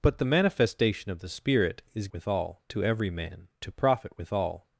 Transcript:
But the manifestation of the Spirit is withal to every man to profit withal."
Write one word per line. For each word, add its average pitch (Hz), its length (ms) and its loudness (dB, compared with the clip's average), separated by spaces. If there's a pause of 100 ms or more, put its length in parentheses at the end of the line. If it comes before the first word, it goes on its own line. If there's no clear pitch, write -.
But 147 160 4
the 135 80 0
manifestation 127 840 2
of 85 80 -8
the 92 100 -12
Spirit 113 540 0 (100)
is 104 200 -6
withal 92 560 -4
to 101 140 -2
every 110 260 0
man 85 380 -8 (140)
to - 100 -12
profit - 460 0
withal." 87 500 -4 (120)